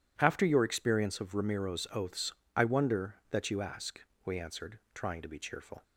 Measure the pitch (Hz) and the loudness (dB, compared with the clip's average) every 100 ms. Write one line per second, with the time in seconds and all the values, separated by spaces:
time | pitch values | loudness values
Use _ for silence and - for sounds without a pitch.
0 | _ - 147 - 185 143 113 - 120 110 | _ 4 4 6 4 6 4 2 2 4
1 | 104 - 95 101 104 101 98 85 - 113 | 2 -2 -4 -2 0 -2 -2 -4 -4 -4
2 | 92 - - - _ - 117 131 139 104 | -4 -4 -6 -8 _ 2 4 4 2 0
3 | 98 - _ 107 - 98 98 - - - | -2 -10 _ -4 -2 -2 -4 -8 -12 -12
4 | - _ - 92 82 - 85 110 _ - | -20 _ -6 -6 -6 -10 -12 -14 _ -6
5 | 101 82 78 78 - - - - _ | -6 -4 -8 -10 -8 -10 -12 -18 _